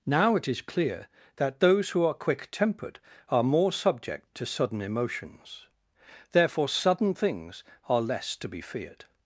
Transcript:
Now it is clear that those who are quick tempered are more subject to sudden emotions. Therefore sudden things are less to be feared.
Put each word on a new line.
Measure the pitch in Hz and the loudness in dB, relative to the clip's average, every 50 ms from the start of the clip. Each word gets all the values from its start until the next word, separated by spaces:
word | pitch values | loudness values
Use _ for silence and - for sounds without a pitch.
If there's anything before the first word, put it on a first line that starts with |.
| _ | _
Now | - 143 160 190 233 226 | 2 2 4 4 4 2
it | 175 - | 2 0
is | 139 120 - | -2 -4 -4
clear | - - - 175 170 123 92 85 - _ _ _ - _ _ | -6 -6 -2 -2 -2 -2 -2 -6 -12 _ _ _ -20 _ _
that | - 143 135 135 _ | -2 -2 -2 2 _
those | 185 180 190 208 190 - | 6 6 6 4 2 0
who | - 180 170 | 0 2 2
are | 160 139 | 2 0
quick | - - - 139 - - - | -2 -2 -2 -2 -2 -4 -14
tempered | - - 202 220 196 - - - _ - _ - - - _ - | -2 0 0 0 0 -4 -8 -14 _ -16 _ -20 -20 -20 _ 0
are | 139 120 117 | 2 2 4
more | 131 143 160 185 190 | 4 4 4 2 2
subject | - - - 202 165 117 - - 76 73 _ _ _ | 0 2 2 0 0 0 -6 -10 -10 -10 _ _ _
to | - 123 | -10 -8
sudden | - - - 139 107 107 107 | -8 -2 -2 -2 -2 -2 -6
emotions. | 98 98 107 117 123 113 - - - 76 - - - - - - - _ _ _ _ _ _ _ _ - - - - _ | -4 -4 -2 -2 -2 -2 -4 -8 -10 -14 -18 -20 -20 -20 -20 -20 -20 _ _ _ _ _ _ _ _ -20 -20 -20 -20 _
Therefore | - 175 170 156 - 160 147 | 4 4 4 4 2 -2 -2
sudden | 135 - - - 185 180 - 220 202 185 | 0 -2 0 2 0 2 2 0 0 0
things | - 214 196 120 87 80 85 - - - - - _ _ | 0 -2 -2 -2 -4 -10 -12 -16 -18 -20 -20 -20 _ _
are | - 123 120 | 0 0 0
less | 113 117 127 - - - - | 0 -2 -4 -6 -6 -10 -10
to | - - | -8 -10
be | 90 95 85 | -10 -10 -10
feared. | - - - 120 87 71 - _ - _ _ _ _ | -12 -10 -10 -10 -10 -10 -14 _ -20 _ _ _ _